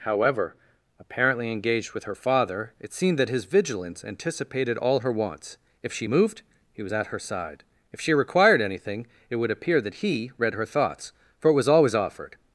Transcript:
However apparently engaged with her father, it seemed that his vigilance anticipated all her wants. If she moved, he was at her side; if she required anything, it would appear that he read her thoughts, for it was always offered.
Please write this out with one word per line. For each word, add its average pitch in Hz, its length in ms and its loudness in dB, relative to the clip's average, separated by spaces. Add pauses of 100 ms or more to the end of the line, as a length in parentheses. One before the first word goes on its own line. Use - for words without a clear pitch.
However 107 540 0 (440)
apparently 123 520 -2
engaged 113 440 -4
with 110 80 -8
her 104 100 -10
father, 113 680 -2
it - 140 -16
seemed 185 240 0
that 127 120 0
his 120 160 -4
vigilance 110 600 -2
anticipated 127 720 -6
all 131 220 0
her 123 120 -2
wants. 107 460 -6 (240)
If - 100 -8
she - 160 -8
moved, 175 360 2 (320)
he 110 100 -12
was 95 100 -6
at 107 180 -2
her 104 120 -8
side; 85 440 -8 (300)
if - 80 -14
she 160 120 0
required 175 460 6
anything, 104 480 -4 (220)
it 120 80 -2
would 113 140 0
appear 156 280 0
that 104 240 -6
he 131 340 -2
read 110 180 0
her 110 100 -4
thoughts, 110 480 -2 (260)
for 156 100 4
it 151 60 6
was 127 140 4
always 143 260 6
offered. 85 400 -4 (180)